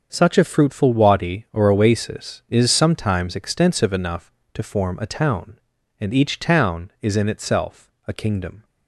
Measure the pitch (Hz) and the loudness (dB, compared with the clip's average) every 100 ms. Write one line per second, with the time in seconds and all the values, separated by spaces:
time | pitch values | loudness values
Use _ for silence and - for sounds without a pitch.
0 | _ - 175 - 165 - 143 - 135 113 | _ 0 2 4 2 2 2 2 0 6
1 | 104 98 90 87 - 110 104 101 110 117 | 4 4 0 -8 -8 2 4 6 4 2
2 | - - - - _ 117 123 - 160 160 | -4 -12 -14 -20 _ 0 2 2 0 0
3 | 107 90 90 92 - - 180 - 101 95 | 0 -2 -2 -8 -10 0 0 2 -2 -2
4 | 90 85 _ _ _ - - 104 92 92 | -4 -8 _ _ _ -12 -6 -4 -4 -6
5 | 110 - 151 98 87 - _ _ _ _ | -10 -4 -4 -4 -8 -20 _ _ _ _
6 | 104 131 135 - - 170 104 85 87 _ | -2 0 0 -2 -2 0 0 -4 -12 _
7 | 113 101 104 98 - 101 82 _ _ _ | -2 -2 -2 -4 -2 -2 -2 _ _ _
8 | - - 110 101 87 92 _ _ | -12 -6 -4 -4 -8 -14 _ _